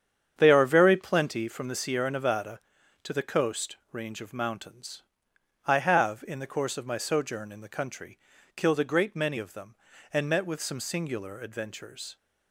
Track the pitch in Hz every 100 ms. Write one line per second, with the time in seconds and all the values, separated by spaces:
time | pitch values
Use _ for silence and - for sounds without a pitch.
0 | _ _ _ _ 156 143 131 160 185 190
1 | - 175 151 117 113 - 127 123 - 127
2 | 131 135 131 110 104 113 _ _ _ _
3 | - 135 - 165 120 107 - - _ 120
4 | 113 107 110 123 117 110 - 117 123 -
5 | _ _ _ _ _ _ - 139 147 175
6 | 107 110 - 139 135 - 135 - 123 117
7 | - 156 135 113 104 104 107 - 135 -
8 | 85 - _ _ _ - 165 147 139 156
9 | 208 160 151 135 101 107 98 _ _ -
10 | - 147 147 165 190 156 - 135 - 170
11 | 160 117 98 104 117 113 107 - 110 -
12 | - - _ _ _